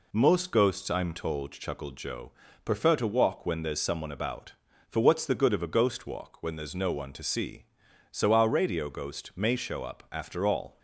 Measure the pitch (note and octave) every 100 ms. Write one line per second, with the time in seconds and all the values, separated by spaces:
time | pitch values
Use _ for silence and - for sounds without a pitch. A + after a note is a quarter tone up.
0 | _ G#2+ C#3 F3+ - A2+ G2+ F#2 - F2+
1 | F2+ D#2+ F2 D2 C#2 - - C#2+ D2 C2
2 | C#2 B1 B1 _ - _ - G#2+ D#3+ D#3+
3 | A#2 A#2 G2+ - F2 E2 D#2 D2+ - E2
4 | D#2 C#2 D2 A#1 - _ _ _ _ A2+
5 | B2 E3 - A#2+ C3 G2+ E2 A2+ B2 -
6 | - G#1+ - _ E2 D#2+ D2+ F2+ F#2 D2
7 | C#2 C#2+ D#2 A#2+ D#2+ A1 _ _ _ _
8 | _ - G#2 A2 A2+ D3 F#3 E2+ D2 D2
9 | C#2+ - - - A2 B2 - D2 B1+ -
10 | - D#2+ D2+ F2 G2+ E2+ - _